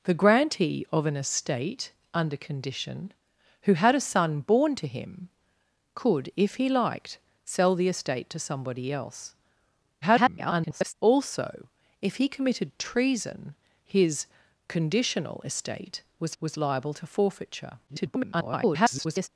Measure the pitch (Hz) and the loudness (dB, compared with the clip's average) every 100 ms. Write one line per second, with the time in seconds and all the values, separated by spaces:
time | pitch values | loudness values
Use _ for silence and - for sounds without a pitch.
0 | - 165 202 226 302 - 160 139 - 160 | 0 4 6 6 4 0 0 0 0 0
1 | 151 143 131 - - 127 151 262 - _ | 0 -2 -4 -4 -2 -4 -4 -6 -12 _
2 | _ 170 160 143 - 139 131 - - 127 | _ -4 -2 -4 -8 -8 -6 -8 -8 -10
3 | 185 _ _ _ _ _ - 165 220 285 | -12 _ _ _ _ _ 4 6 6 4
4 | - 196 165 151 139 226 302 269 147 120 | 2 2 2 -2 4 4 4 0 -6 -8
5 | - 185 180 _ _ _ _ _ _ - | -10 -14 -18 _ _ _ _ _ _ -2
6 | 247 156 127 - 202 - 262 262 196 - | 2 2 0 0 0 2 0 2 0 -4
7 | - - _ _ - - 185 180 185 175 | -12 -18 _ _ -8 2 4 4 0 -2
8 | - 127 - 160 - 139 127 123 127 143 | -4 -4 -6 -10 -6 -6 -6 -6 -6 -6
9 | 117 - - _ _ _ _ _ _ _ | -8 -12 -18 _ _ _ _ _ _ _
10 | 160 233 247 - - 170 165 - - - | 4 6 6 2 -2 0 -2 -4 -6 2
11 | 208 277 - - - - - _ _ _ | 4 4 2 -6 -6 -8 -20 _ _ _
12 | 196 - 277 - 262 226 151 _ - - | -6 0 -2 0 -2 0 -4 _ -4 2
13 | 262 247 - - 143 - _ _ _ 196 | 2 0 -4 -10 -14 -18 _ _ _ 4
14 | 170 143 - _ _ _ - 170 156 202 | 4 2 -8 _ _ _ -6 -2 2 2
15 | 247 302 233 - - - - - - - | 0 -2 -6 -8 -8 -8 -6 -10 -10 -14
16 | _ _ 165 - 160 151 147 131 139 147 | _ _ -8 -6 -8 -2 0 0 -4 -8
17 | 160 - 202 - - - - 123 _ 143 | -6 0 0 0 -14 -12 -14 -18 _ -8
18 | 202 262 247 165 - - 220 151 233 - | -4 -4 -2 -2 -2 0 0 4 2 2
19 | 165 190 - | -4 -4 -6